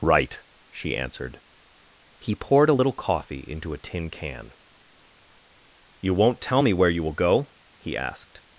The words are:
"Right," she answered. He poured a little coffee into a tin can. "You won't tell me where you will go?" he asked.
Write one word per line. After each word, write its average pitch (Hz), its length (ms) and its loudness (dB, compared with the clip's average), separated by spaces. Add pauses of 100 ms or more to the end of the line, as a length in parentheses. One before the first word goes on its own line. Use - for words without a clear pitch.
"Right," 76 380 2 (300)
she 62 260 -6
answered. 65 440 -8 (760)
He - 160 -6
poured 147 380 4
a 139 100 4
little 131 140 2
coffee 78 520 -4
into 80 300 -8
a 71 60 -8
tin 82 320 -8
can. 60 420 -12 (1500)
"You 92 140 0
won't 113 260 4
tell 131 220 0
me 131 140 4
where 87 180 4
you 85 100 -2
will 78 120 -4
go?" 87 340 2 (300)
he 76 180 -8
asked. - 460 -10 (180)